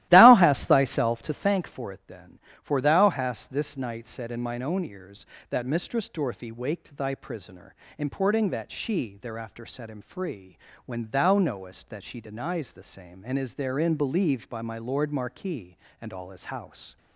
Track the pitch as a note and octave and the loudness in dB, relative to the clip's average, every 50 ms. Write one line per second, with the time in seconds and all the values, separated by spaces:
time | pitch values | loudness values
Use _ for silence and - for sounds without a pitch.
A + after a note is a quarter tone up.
0 | _ _ F3 F#3 G#3+ B3+ B3 F#3+ F#3 D3+ C#3 - - - D#3 C#3 C#3 - - - | _ _ 10 12 12 12 12 10 8 4 4 2 4 4 4 4 4 2 0 0
1 | B2 A#2 A#2 - - - D3 - - G3+ G3+ F#3+ - - - - A#2+ G2+ F#2+ - | 0 0 -2 -2 -4 -8 -8 -2 0 0 0 0 -4 -6 -10 -10 -10 -10 -10 -12
2 | _ - G2+ F2+ F2 F2+ F#2 - _ - - - _ - C#3+ C3+ B2+ D3 D#3 F3 | _ -18 -18 -18 -18 -20 -20 -20 _ -20 -20 -20 _ -2 -2 2 4 4 6 6
3 | G3+ G3 B2 C#3+ B2+ B2+ A#2+ - - - B2+ C#3 D3+ - - C#3 C3 A#2+ A#2 A#2 | 6 4 4 0 -4 -4 -4 -6 -10 -4 -4 -4 -4 -4 -6 -6 -4 -4 -6 -8
4 | A2+ - - - B2 A#2 A#2+ A#2+ A#2+ A#2+ A#2+ A#2+ B2 C#3+ F3+ F#3+ F3+ A2 G2+ G2 | -10 -10 -8 -8 -6 -6 -4 -4 -4 -4 -4 -4 -4 -2 -2 -2 -4 -6 -8 -14
5 | F#2 F#2+ G2+ - - _ - - - _ C#3+ B2+ A#2+ B2+ C#3+ - - - - A#3 | -16 -16 -16 -18 -18 _ -20 -20 -10 _ -4 -2 0 0 -2 -2 -2 -2 -4 -4
6 | F#3+ - - D#3+ D3 B2+ A2 - B2 A2+ A2+ A#2 B2 C3+ E3+ - _ - C#3 - | -4 -4 -6 -4 -4 -4 -4 -6 -10 -10 -8 -6 -4 -4 -4 -4 _ -20 -8 -4
7 | C#3 C3+ C#3 _ - - B2 G#2 - - F#2 F2 F2+ - _ _ - - - - | -4 -4 -4 _ -8 -10 -10 -8 -8 -14 -16 -18 -20 -20 _ _ -20 -20 -6 -4
8 | D3 C#3+ - - G3 G3 G#3 A3 A3 F#3 C3+ A2+ G#2+ - - - - - A3 F3 | -4 -4 -2 0 2 2 4 2 2 2 0 -2 -6 -8 -10 -8 -4 -2 -2 -2
9 | B2 G#2 G2+ G2 - A#2 A2 A2+ A2+ G#2+ _ - A2+ - - - A#2 G#2+ A2 G#2 | -2 -4 -10 -12 -10 -10 -8 -8 -10 -12 _ -16 -14 -12 -12 -12 -12 -12 -12 -14
10 | G2+ _ - F3+ F#3 E3+ A#2+ G2 F#2+ F#2 F2+ _ - - - - _ - A#2+ A#2 | -16 _ -6 -6 -4 -4 -6 -8 -12 -20 -20 _ -20 -20 -20 -18 _ -6 -6 -6
11 | A2+ A2 A#2 C3+ D3+ F3+ G3 G3+ F#3+ C#3+ G#2+ G2 F#2+ F#2 F#2 - - _ A2 G2+ | -4 -2 0 4 4 6 6 6 4 2 0 -4 -8 -12 -12 -14 -12 _ -12 -12
12 | - - - A#2+ G#2+ G#2+ G#2 A2 B2+ E3 F3+ E3+ C#3 - - - F#2+ - - F#2+ | -10 -10 -12 -12 -12 -10 -8 -6 -6 -4 -4 -4 -6 -6 -12 -16 -16 -14 -14 -16
13 | F2+ E2+ F2+ F#2+ G2 A#2+ C3 C3+ C3+ A#2+ - - C3+ C3 C3 C#3+ D#3+ E3+ D#3+ C#3 | -16 -16 -18 -14 -6 -4 -2 -2 -2 -4 -6 -4 -4 -2 0 0 0 0 2 2
14 | D3 C3 C#3 F#3 G3+ D#3+ C3+ A#2 - _ - A2+ A#2 A2+ A2+ A2+ A2+ A#2+ C3+ C#3+ | 0 0 2 2 2 2 0 -2 -4 _ -10 -8 -6 -6 -8 -8 -6 -4 -2 -2
15 | D3+ D3 D3 C#3 B2 B2 _ - - G3 E3+ A#2+ F2+ F2+ F2+ _ _ - _ _ | 0 0 -2 -4 -4 -4 _ -8 -8 -6 -6 -6 -8 -14 -20 _ _ -20 _ _
16 | A#2 A2 G2 F#2 F2+ F#2 F#2+ F2 - - C3+ B2 G2 F2 - - - - - _ | -12 -10 -8 -10 -10 -12 -14 -14 -12 -10 -10 -10 -10 -12 -16 -16 -16 -16 -18 _
17 | _ _ _ | _ _ _